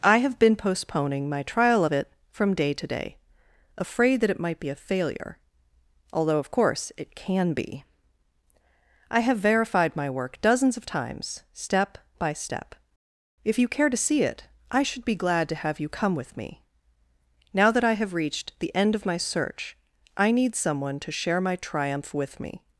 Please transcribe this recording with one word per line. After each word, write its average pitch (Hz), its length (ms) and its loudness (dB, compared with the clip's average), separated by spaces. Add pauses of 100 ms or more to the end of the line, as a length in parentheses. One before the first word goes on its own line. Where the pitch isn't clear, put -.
I 208 140 6
have 247 220 0
been 220 160 8
postponing 147 720 -2
my 143 140 -4
trial 233 420 4
of 151 80 2
it 139 220 -2 (180)
from 202 240 0
day 143 180 0
to 143 140 -6
day, - 300 -8 (600)
afraid 247 420 0
that 220 100 2
it 185 100 -2
might 170 200 -4
be 143 80 -6
a 139 80 -6
failure - 640 -4 (760)
although, 156 260 2
of 139 120 -4
course, - 460 0
it - 200 -12
can 185 360 0
be. - 320 -6 (1300)
I 226 100 2
have 240 180 2
verified 202 560 2
my 143 140 -2
work 127 320 -6
dozens 247 380 4
of - 80 -14
times, - 560 -6 (100)
step - 460 -2 (200)
by 156 140 -2
step. - 420 -10 (680)
"If 214 140 0
you 247 100 4
care 294 220 2
to 240 80 -2
see 302 240 0
it, - 220 -2 (260)
I 262 120 2
should 262 220 -4
be 233 100 0
glad 175 360 0
to 156 100 -4
have 151 180 -2
you 151 120 -6
come 190 240 0
with 135 200 -6
me. - 280 -12 (880)
Now 202 180 6
that 233 140 2
I 226 100 4
have 202 200 -2
reached - 460 -4
the - 140 -6
end 208 200 4
of 208 100 -4
my 175 140 0
search, - 580 -4 (400)
I 202 140 2
need 247 240 2
someone 139 460 -2
to - 120 -8
share 175 280 -2
my 185 160 -2
triumph 143 580 -4
with 143 260 -4
me." - 220 -10 (180)